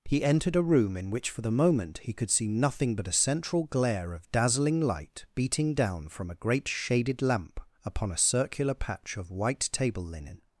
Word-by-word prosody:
He 145 Hz, 0 st, 0 dB
entered 155 Hz, +5 st, +2 dB
a 175 Hz, -, +5 dB
room 125 Hz, -, +3 dB
in 95 Hz, +1 st, -7 dB
which 120 Hz, +4 st, -3 dB
for -, -, -9 dB
the 115 Hz, -1 st, -2 dB
moment 120 Hz, -, +2 dB
he 115 Hz, -, -8 dB
could 110 Hz, 0 st, -5 dB
see 110 Hz, +3 st, +4 dB
nothing 125 Hz, +2 st, 0 dB
but 105 Hz, -2 st, -6 dB
a 90 Hz, -, -7 dB
central 165 Hz, -, +3 dB
glare 120 Hz, -, -1 dB
of 85 Hz, +2 st, -15 dB
dazzling 140 Hz, +7 st, +3 dB
light 85 Hz, -, -4 dB
beating 150 Hz, +4 st, 0 dB
down 95 Hz, -, -2 dB
from 90 Hz, +2 st, -10 dB
a 85 Hz, -, -11 dB
great 120 Hz, +9 st, -1 dB
shaded 125 Hz, +1 st, 0 dB
lamp 125 Hz, -11 st, -1 dB, 0.3 s
upon 105 Hz, -3 st, -5 dB
a 85 Hz, -, -10 dB
circular 135 Hz, -, +3 dB
patch 110 Hz, -6 st, -8 dB
of 95 Hz, -3 st, -10 dB
white 110 Hz, +8 st, -1 dB
table 120 Hz, -8 st, -1 dB
linen. 80 Hz, -4 st, -13 dB
120 Hz, 200 wpm, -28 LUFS, 95-140 Hz, 0.3 s, a